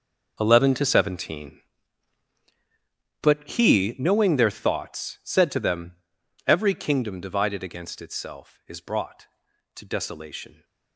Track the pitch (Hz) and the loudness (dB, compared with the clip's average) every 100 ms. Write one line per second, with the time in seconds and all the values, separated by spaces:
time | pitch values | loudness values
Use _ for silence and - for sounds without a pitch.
0 | _ _ _ _ 107 117 135 127 139 104 | _ _ _ _ 6 6 6 2 2 2
1 | 92 92 - 76 76 - _ _ _ _ | 2 -6 -8 -10 -12 -18 _ _ _ _
2 | _ _ _ _ _ _ _ _ _ _ | _ _ _ _ _ _ _ _ _ _
3 | _ _ 151 147 - - 233 107 98 120 | _ _ 2 2 -2 2 4 4 2 -2
4 | 143 214 208 135 110 - 101 78 78 - | 0 2 2 4 2 2 -2 -2 -6 -12
5 | - - - - 165 131 104 87 85 _ | -14 -16 -2 0 2 0 -2 -2 -6 _
6 | _ _ _ _ - 170 208 185 - 139 | _ _ _ _ 0 2 2 -2 -2 -2
7 | 110 92 92 98 104 98 90 87 85 - | -2 -6 -6 -2 -2 -4 -8 -10 -12 -14
8 | 82 - 80 71 - _ _ 85 - 107 | -12 -12 -12 -14 -18 _ _ -16 -6 -6
9 | 85 - _ _ _ _ _ - 104 104 | -6 -12 _ _ _ _ _ -20 -8 -6
10 | - 80 78 76 - 73 _ _ _ | -6 -10 -12 -14 -16 -20 _ _ _